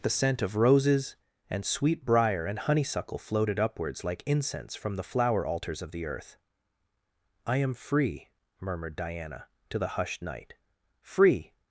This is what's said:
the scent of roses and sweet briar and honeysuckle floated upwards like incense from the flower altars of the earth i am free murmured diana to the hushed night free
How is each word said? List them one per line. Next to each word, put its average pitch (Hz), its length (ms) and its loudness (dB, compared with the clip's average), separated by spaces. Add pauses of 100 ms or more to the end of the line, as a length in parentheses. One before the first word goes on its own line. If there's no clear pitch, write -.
the - 80 0
scent 131 320 0
of 101 140 -2
roses 135 600 4 (340)
and 101 160 -4
sweet 160 400 0
briar 113 400 4
and 104 120 -4
honeysuckle 143 600 -2
floated 107 420 0
upwards 82 440 -2
like 90 220 -4
incense 143 500 -2
from 101 200 -6
the 92 80 -4
flower 120 420 0
altars 80 360 -4
of 85 100 -10
the 85 140 -6
earth - 320 -8 (1080)
i 123 120 0
am 135 160 0
free 123 560 0 (300)
murmured 82 360 -6
diana 82 520 -8 (220)
to - 80 -4
the 98 120 0
hushed - 320 -4
night 71 340 -10 (460)
free 160 520 4 (160)